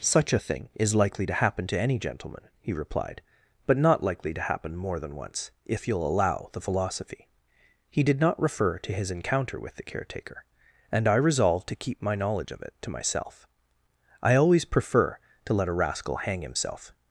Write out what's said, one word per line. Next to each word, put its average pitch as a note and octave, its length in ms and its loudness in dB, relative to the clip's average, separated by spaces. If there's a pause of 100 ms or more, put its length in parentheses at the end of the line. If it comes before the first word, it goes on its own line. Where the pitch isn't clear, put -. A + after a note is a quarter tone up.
"Such - 300 4
a G#2+ 60 2
thing - 340 -6
is G#2+ 220 0
likely G2+ 320 2
to - 160 0
happen G2 240 0
to F#2 120 -2
any A#2+ 200 0
gentleman," - 460 -8 (140)
he - 140 -4
replied, - 480 -4 (460)
"but C3 100 6
not D#3 240 4
likely F2 320 -2
to - 80 -6
happen - 340 -4
more F2+ 240 -4
than C#2+ 160 -8
once, A1+ 360 -10 (160)
if - 200 -2
you'll F2+ 200 0
allow F2 460 2
the F#2 80 -8
philosophy." - 680 -4 (580)
He - 140 0
did C#3 180 2
not D#3+ 220 2
refer F#2+ 380 0
to - 140 -6
his F#2+ 180 -4
encounter G#2+ 480 -4
with - 160 -12
the - 100 -14
caretaker, - 580 -12 (480)
and A2 160 2
I G#2 80 4
resolved A#2+ 520 4
to - 80 -6
keep - 260 -8
my G#2 140 -2
knowledge G2 360 -2
of - 120 -12
it - 180 -12
to - 80 -8
myself. - 560 -6 (800)
I A#2+ 100 4
always D#3+ 320 6
prefer - 540 2 (260)
to - 80 0
let G2 160 2
a F2 40 -2
rascal D2 440 -2
hang F#2+ 240 -4
himself - 520 -8 (180)